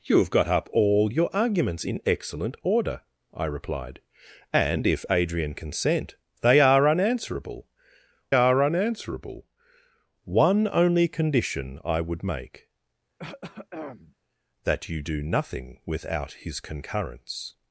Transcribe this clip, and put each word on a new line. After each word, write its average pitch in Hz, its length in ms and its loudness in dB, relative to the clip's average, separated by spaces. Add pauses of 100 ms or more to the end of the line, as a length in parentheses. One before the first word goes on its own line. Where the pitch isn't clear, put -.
"You 220 140 2
have 95 140 4
got 90 160 4
up 85 260 2
all 104 400 4
your 156 180 0
arguments 185 540 0
in 110 220 -4
excellent 90 560 -2
order," 185 380 0 (340)
I 82 100 -2
replied; 71 560 -6 (500)
"and, 85 360 2
if 85 240 0
Adrian 85 420 0
consent, - 640 -4 (260)
they 127 180 6
are 139 300 6
unanswerable 156 800 -2 (640)
are 127 320 4
unanswerable. 170 840 -4 (760)
One 175 440 4
only 175 400 4
condition 117 760 -2
I 82 160 2
would 82 220 -4
make, 73 460 -8 (2000)
that - 240 -2
you 80 140 -4
do 76 180 -4
nothing 73 640 -4
without 78 480 -4
his - 260 -10
concurrence." - 960 -8 (180)